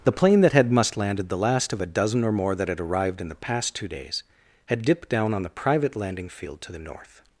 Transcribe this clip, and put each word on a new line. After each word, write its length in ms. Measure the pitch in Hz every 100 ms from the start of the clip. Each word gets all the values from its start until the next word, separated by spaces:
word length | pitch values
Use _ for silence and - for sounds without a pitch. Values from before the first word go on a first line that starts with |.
The 80 | -
plane 300 | - 190 202
that 120 | 180
had 180 | 143 120
must 260 | 123 113 -
landed 320 | 101 98 90
the 80 | 92
last 360 | 110 127 -
of 80 | 107
a 40 |
dozen 380 | 90 92 107 120
or 80 | 113
more 240 | 107 95
that 140 | 95 90
had 100 | 87
arrived 420 | 85 90 95 92
in 80 | 85
the 60 |
past 400 | 80 - 120 -
two 120 | - 101
days 360 | 76 67 - - _ _ _
had 180 | - 120
dipped 260 | 117 165 -
down 240 | 117 110
on 100 | 104
the 60 | 87
private 460 | - 135 151 143
landing 320 | 110 98 92 90
field 340 | - 76 73
to 100 | -
the 80 | 82
north. 420 | 78 - - - _ _